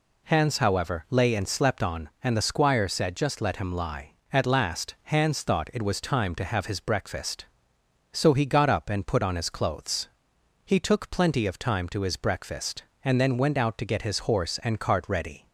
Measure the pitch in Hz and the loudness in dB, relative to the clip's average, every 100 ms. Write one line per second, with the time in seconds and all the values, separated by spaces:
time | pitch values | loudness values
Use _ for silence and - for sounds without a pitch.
0 | _ _ - 156 151 - 110 92 85 85 | _ _ 2 4 4 2 2 2 0 -4
1 | - 123 123 107 95 - 135 - 95 82 | 0 2 4 2 -2 2 0 2 -4 -4
2 | 78 _ 131 110 - - 147 127 95 - | -10 _ -2 0 0 2 2 4 0 -2
3 | 92 90 143 - 104 - 95 87 82 71 | -4 -2 -4 -2 -4 -2 -4 -4 -4 -8
4 | 69 _ _ 135 123 131 95 82 - - | -14 _ _ 0 2 2 0 -4 -10 -12
5 | - 151 156 143 - 90 78 120 101 101 | -2 2 2 0 0 0 -2 -4 -2 -2
6 | - 135 98 85 95 110 - 98 - 101 | -2 0 0 -2 -2 -2 -2 -6 -2 -2
7 | - 69 - - - _ _ _ _ _ | -2 -8 -8 -10 -14 _ _ _ _ _
8 | _ - 165 135 139 147 143 92 - 101 | _ 4 4 4 2 2 4 2 0 -4
9 | - 123 98 87 - - 92 76 - - | 0 0 0 -2 -6 -2 -4 -4 -6 -6
10 | - _ _ _ _ _ - 190 - 208 | -6 _ _ _ _ _ 0 0 2 0
11 | - - 175 131 104 - - 98 87 104 | 0 0 2 2 0 -2 -2 -2 -2 -2
12 | 95 - 110 90 - 71 - - - _ | -2 -2 -2 -2 -6 -8 -8 -8 -16 _
13 | 135 127 131 120 139 139 113 - 110 104 | 0 2 2 2 0 2 0 -2 -4 -2
14 | 110 95 - 107 82 - 120 110 - 98 | -2 -4 0 0 0 -4 -4 -2 0 0
15 | - 92 73 73 _ | 0 -4 -4 -12 _